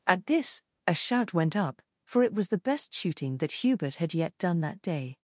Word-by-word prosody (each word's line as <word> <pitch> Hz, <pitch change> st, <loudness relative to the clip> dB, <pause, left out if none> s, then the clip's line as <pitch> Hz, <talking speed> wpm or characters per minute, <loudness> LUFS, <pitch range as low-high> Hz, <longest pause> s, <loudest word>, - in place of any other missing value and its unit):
At 185 Hz, +1 st, +5 dB
this 310 Hz, -2 st, +1 dB, 0.2 s
a 180 Hz, -, +5 dB
shout 245 Hz, +5 st, +2 dB
went 160 Hz, 0 st, +2 dB
up, 185 Hz, -10 st, -1 dB, 0.2 s
for 245 Hz, -, +4 dB
it 240 Hz, -3 st, +4 dB
was 205 Hz, -3 st, 0 dB
the 205 Hz, -3 st, -1 dB
best 275 Hz, +2 st, -1 dB
shooting 145 Hz, -7 st, -2 dB
that 155 Hz, 0 st, -2 dB
Hubert 220 Hz, -, +1 dB
had 165 Hz, -1 st, -2 dB
yet 165 Hz, -1 st, 0 dB
done 175 Hz, -2 st, +1 dB
that 160 Hz, +5 st, -4 dB
day. 140 Hz, -9 st, -5 dB
175 Hz, 210 wpm, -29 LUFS, 155-220 Hz, 0.2 s, At